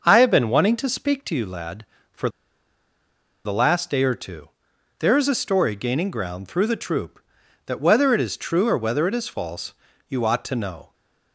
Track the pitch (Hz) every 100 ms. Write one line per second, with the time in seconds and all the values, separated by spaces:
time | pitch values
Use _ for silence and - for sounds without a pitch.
0 | - 214 247 175 113 127 190 233 262 -
1 | - 277 - 147 98 90 82 98 - _
2 | _ - 127 _ _ _ _ _ _ _
3 | _ _ _ _ 107 101 131 170 - 135
4 | 135 120 - 82 73 _ _ _ _ _
5 | 165 269 269 254 - 190 135 104 120 131
6 | 190 123 90 90 95 175 220 226 - 151
7 | 87 _ _ _ _ _ - 123 151 233
8 | 285 220 113 - - 170 233 147 110 127
9 | 175 240 - - 87 87 - _ _ _
10 | _ 131 113 117 - 127 101 82 - _
11 | _ _ _